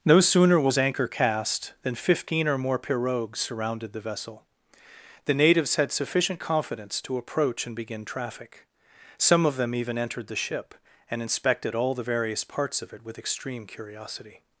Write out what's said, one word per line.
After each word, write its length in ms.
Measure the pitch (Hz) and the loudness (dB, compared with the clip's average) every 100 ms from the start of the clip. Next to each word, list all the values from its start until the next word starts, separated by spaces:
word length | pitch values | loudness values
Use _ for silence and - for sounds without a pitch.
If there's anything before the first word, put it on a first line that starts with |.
No 160 | - 170 | 8 8
sooner 400 | 180 180 180 175 | 8 6 6 6
was 200 | 135 131 | 4 2
anchor 280 | 135 131 123 | 0 0 -4
cast 640 | - 123 107 107 - - - | 2 2 2 -4 -6 -8 -8
than 100 | 131 | -6
fifteen 540 | 120 - 170 - 160 156 | -2 2 2 2 -2 0
or 100 | 135 | 0
more 220 | 131 127 | 0 -2
pirogues 600 | - 127 123 123 113 113 | 0 0 0 -2 -4 -6
surrounded 540 | - 110 110 113 110 | -6 -4 -4 -4 -6
the 80 | 107 | -6
vessel. 400 | 107 104 - 110 _ _ _ _ - - - - | -6 -8 -10 -14 _ _ _ _ -20 -20 -20 -8
The 100 | - | -2
natives 400 | 139 156 165 143 | 4 6 6 4
had 160 | - 139 | 0 0
sufficient 480 | - 139 180 170 175 | -2 0 0 0 -4
confidence 640 | - 156 147 110 104 - | -2 -2 -2 -8 -8 -10
to 180 | - 127 | -4 -6
approach 480 | - - 143 113 127 | -4 0 0 -2 -6
and 80 | |
begin 280 | 113 113 110 | -6 -8 -8
traffic. 640 | 104 131 120 - 117 - _ _ _ - - - | -8 -8 -8 -10 -18 -20 _ _ _ -20 -20 0
Some 260 | - 170 | 4 6
of 120 | 160 131 | 4 2
them 180 | 120 | -2
even 240 | 120 120 120 | 0 -2 -2
entered 260 | 120 - | -4 -6
the 100 | 110 | -8
ship, 380 | 110 - 147 - - _ _ _ | -8 -4 -6 -8 -20 _ _ _
and 100 | 120 | -6
inspected 540 | 117 - 123 123 117 | -4 0 0 0 -2
all 180 | 113 127 | 0 0
the 80 | 127 | -2
various 420 | 117 117 113 107 | -2 -2 0 -4
parts 380 | - - 143 - | -6 -4 -4 -6
of 120 | 113 | -10
it 120 | 107 | -12
with 140 | 113 113 | -12 -10
extreme 480 | - - 139 123 104 | -6 -6 -6 -10 -12
curiosity. 760 | - 107 107 107 - 110 95 _ _ | -14 -12 -12 -12 -12 -14 -20 _ _